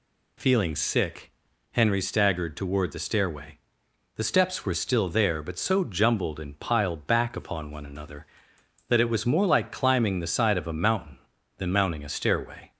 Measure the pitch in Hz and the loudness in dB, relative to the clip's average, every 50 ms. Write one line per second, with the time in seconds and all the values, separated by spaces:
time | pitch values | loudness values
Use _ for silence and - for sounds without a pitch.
0 | _ _ _ _ _ _ _ _ - 135 127 113 95 82 78 - - - - 123 | _ _ _ _ _ _ _ _ 2 4 4 4 2 0 -2 -4 -4 0 0 0
1 | 101 85 - - - _ _ _ _ _ _ _ _ _ _ 123 113 107 98 98 | 0 0 -4 -12 -20 _ _ _ _ _ _ _ _ _ _ 2 4 4 2 0
2 | 92 - - 110 104 101 92 90 87 80 76 - 98 90 95 98 92 80 - 80 | -2 0 2 4 4 4 4 2 -2 -4 -4 -4 -2 0 2 0 0 0 -2 -8
3 | - - - 107 98 87 76 73 71 - - _ _ _ _ _ _ _ _ _ | -6 -2 0 0 0 0 -2 -8 -12 -16 -18 _ _ _ _ _ _ _ _ _
4 | _ _ _ - 113 - - 185 185 185 - - - 101 85 - - - 127 117 | _ _ _ -6 -6 2 2 2 2 2 -2 -6 -4 -2 -2 -2 -2 0 2 2
5 | 98 87 82 110 107 90 80 80 73 78 92 - - - 185 196 180 120 95 87 | 2 2 2 2 2 2 2 -2 -4 -6 -8 -6 -2 0 0 0 0 -2 0 2
6 | 107 117 120 98 90 80 76 76 76 71 71 _ - - 120 113 104 92 85 78 | 2 2 2 2 -2 -4 -4 -6 -8 -10 -10 _ -4 0 2 2 2 0 -2 -6
7 | - - 117 117 120 120 - - - - 90 78 78 73 73 76 73 73 71 73 | 0 0 2 2 2 0 -4 -8 -8 -6 -8 -6 -6 -8 -8 -10 -10 -10 -10 -12
8 | 76 80 76 73 - _ _ - _ _ _ _ _ _ _ _ _ _ 123 113 | -12 -10 -12 -14 -14 _ _ -20 _ _ _ _ _ _ _ _ _ _ 2 2
9 | 120 117 117 110 - 120 139 175 202 185 151 120 104 - - - - 131 131 127 | 2 2 0 0 2 2 2 2 4 4 2 2 0 -2 -6 0 2 2 2 4
10 | 117 104 95 90 85 - - - 120 110 101 90 80 85 78 80 90 110 113 101 | 2 2 0 0 -2 -2 0 0 2 2 2 0 0 -2 -2 0 2 2 2 0
11 | - 71 69 - _ _ _ _ _ _ _ - 95 90 95 101 98 92 82 73 | -4 -10 -18 -18 _ _ _ _ _ _ _ -4 -2 0 2 2 2 2 0 -4
12 | 73 73 - - - 117 95 78 67 - - - - - _ | -6 -8 -8 -2 0 2 2 0 -2 -8 -14 -16 -18 -20 _